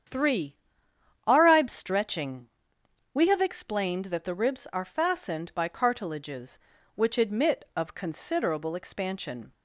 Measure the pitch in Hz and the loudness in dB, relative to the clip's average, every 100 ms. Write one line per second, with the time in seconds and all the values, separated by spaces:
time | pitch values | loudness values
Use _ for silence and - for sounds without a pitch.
0 | _ 262 294 233 143 _ _ _ _ _ | _ 0 2 2 -2 _ _ _ _ _
1 | _ _ - 277 330 320 254 - - 190 | _ _ 4 8 8 8 4 -6 -2 -2
2 | 214 170 139 131 120 _ _ _ _ _ | 0 -4 -4 -8 -14 _ _ _ _ _
3 | _ 269 339 392 370 - - 208 190 180 | _ 0 2 4 0 -2 -4 -2 0 -2
4 | 190 170 185 180 240 262 - 185 185 - | -4 -4 -4 0 -2 -2 -6 -6 -4 0
5 | 349 359 - 160 170 - 170 - 247 247 | 0 0 -4 -6 -4 -4 -4 2 0 0
6 | 180 151 147 135 123 - _ _ _ - | -6 -6 -8 -10 -10 -20 _ _ _ 0
7 | 226 240 226 208 311 - - - 165 - | 0 2 0 2 2 0 -4 -6 -6 -6
8 | 175 160 - 330 220 156 160 175 - - | -8 -8 -4 -2 0 -2 -4 -6 -8 -6
9 | 190 190 - 123 107 _ | -4 -4 -8 -10 -12 _